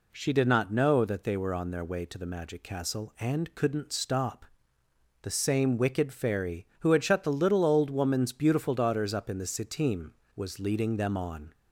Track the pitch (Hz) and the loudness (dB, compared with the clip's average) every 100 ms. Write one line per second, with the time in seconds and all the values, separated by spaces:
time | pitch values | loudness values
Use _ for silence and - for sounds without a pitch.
0 | _ - - 139 127 120 98 110 143 143 | _ -6 0 4 6 4 4 2 4 4
1 | 107 98 - 101 95 90 90 87 85 90 | 2 -2 -2 -2 0 -2 -4 -6 -4 -6
2 | 85 - 87 87 82 87 - 92 87 110 | -6 -8 -8 -8 -10 -14 -10 -8 -6 -8
3 | 107 - 117 147 165 - 147 147 139 - | -10 -6 -4 -2 -4 -2 0 0 -6 -8
4 | - 131 127 - - _ _ _ _ _ | -2 -2 -2 -6 -20 _ _ _ _ _
5 | _ _ 101 - - 135 135 120 131 131 | _ _ -8 -2 0 2 2 2 2 2
6 | 143 - 123 101 90 85 - _ 160 160 | -2 -2 -2 0 -2 -6 -12 _ 2 2
7 | - 190 156 143 185 202 165 151 143 139 | 4 0 2 0 2 4 4 4 2 0
8 | 135 131 123 - 151 156 - 123 117 110 | 2 2 0 2 2 2 0 0 0 0
9 | 104 104 - 95 90 - 110 - 147 92 | 0 -2 -4 -6 -6 -6 -8 -2 -2 -2
10 | 78 _ _ - 98 - 98 107 113 110 | -6 _ _ -10 -8 -4 -2 0 0 0
11 | 101 98 87 80 76 _ _ | 0 -2 -4 -8 -14 _ _